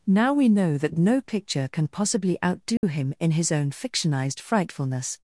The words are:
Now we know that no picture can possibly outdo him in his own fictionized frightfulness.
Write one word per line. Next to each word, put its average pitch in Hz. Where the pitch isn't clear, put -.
Now 220
we 285
know 185
that 151
no 220
picture 147
can 156
possibly 196
outdo 202
him 143
in 165
his 165
own 147
fictionized 139
frightfulness. 135